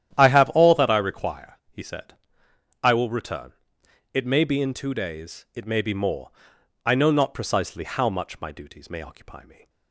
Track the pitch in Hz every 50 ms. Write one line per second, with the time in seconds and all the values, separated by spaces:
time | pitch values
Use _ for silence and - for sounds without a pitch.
0 | _ _ - - 139 131 131 143 135 - - 160 170 170 165 151 135 117 110 107
1 | 98 98 - - - 90 76 67 - - - _ _ _ _ - - - - -
2 | - - - _ _ _ _ _ _ _ _ _ _ _ _ _ - 127 120 117
3 | 123 110 113 117 - - - 69 64 67 _ _ _ _ _ _ _ _ _ _
4 | _ _ _ 135 120 123 131 147 160 139 143 139 139 135 131 - - 135 135 117
5 | 98 87 78 78 82 85 - - _ _ _ 123 98 110 113 110 104 110 101 98
6 | 101 95 80 69 65 - _ _ - - _ _ _ _ _ _ _ 117 127 131
7 | 147 156 151 147 139 - _ - 110 - - 98 92 - - 87 82 - - -
8 | 127 113 95 92 87 - - - 85 78 73 - 73 71 - 76 73 - 87 82
9 | 78 - - - - - - 67 65 - - _ - _ _ _ _ _